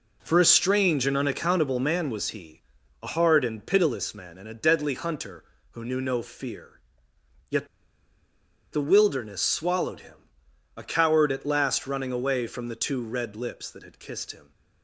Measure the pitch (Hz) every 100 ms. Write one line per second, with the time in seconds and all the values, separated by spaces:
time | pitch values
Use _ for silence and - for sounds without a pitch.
0 | _ _ - 170 175 - 180 202 190 147
1 | 131 139 143 135 170 185 139 123 139 175
2 | 156 107 - 104 82 76 _ _ _ _
3 | 117 160 170 156 123 110 - 196 165 107
4 | - 104 90 87 104 113 156 160 147 127
5 | 170 160 107 85 _ _ _ 120 117 127
6 | 131 123 113 - 127 98 - _ _ _
7 | _ _ _ _ _ 143 - _ _ _
8 | _ _ _ _ _ _ _ 151 143 202
9 | 208 139 107 95 - - 165 180 139 90
10 | - - _ _ _ _ _ - - -
11 | 160 156 147 135 143 147 139 - 131 135
12 | 131 123 131 131 117 - 120 117 - 135
13 | 113 123 117 107 120 90 - - 90 -
14 | - 120 - 80 71 _ _ _